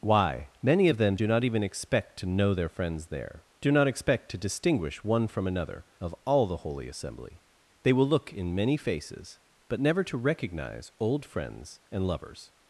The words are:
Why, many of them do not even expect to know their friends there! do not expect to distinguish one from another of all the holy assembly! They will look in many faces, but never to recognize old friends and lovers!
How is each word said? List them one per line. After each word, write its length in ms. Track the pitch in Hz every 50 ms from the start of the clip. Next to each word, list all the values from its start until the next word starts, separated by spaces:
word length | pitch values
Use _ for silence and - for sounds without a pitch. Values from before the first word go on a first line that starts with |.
Why, 480 | - 107 107 107 95 80 65 58 73 - _ _ -
many 260 | 120 156 196 196
of 80 | 170 139
them 200 | 107 110 101 98
do 120 | 95 110
not 180 | 104 113 117 123
even 200 | 123 113 110 104
expect 560 | 95 - - - _ - 113 - - _ -
to 80 | -
know 260 | 92 92 98 101 101 98
their 160 | 90 85 82
friends 380 | - - 92 85 82 80 78
there! 380 | - 78 69 55 - - - _ _ _ _
do 100 | - 139
not 160 | 143 147 143
expect 440 | 139 123 - - - 135 - - -
to 80 | -
distinguish 640 | 92 98 98 - - - 175 160 110 80 73 - -
one 240 | - 104 113 113 113
from 220 | 107 - 110 95
another 380 | 92 92 92 82 - - - - _ _ _
of 120 | 90 85 85 _ _
all 200 | 131 143 143 117
the 120 | 92 87
holy 300 | 78 - 80 71 69 64 64
assembly! 520 | - - - 69 57 60 62 - - - _ _ _ _ _ _ _ _
They 120 | - 131 131
will 120 | 127 135
look 280 | 139 156 - - - 165
in 200 | 101 90 87 87
many 220 | 95 104 127 147
faces, 640 | 147 - 120 90 73 - - - - - - - _ _ _ _ _ _ _
but 100 | 123 110
never 240 | 139 147 165 196 185
to 140 | - -
recognize 720 | 123 117 139 160 - - 92 85 78 69 58 53 58 - - _ _
old 240 | 110 110 135 147 139
friends 560 | - - 87 73 60 53 53 69 - - - _ _
and 160 | - 98 95
lovers! 460 | 92 85 76 - - - - - - _ _ _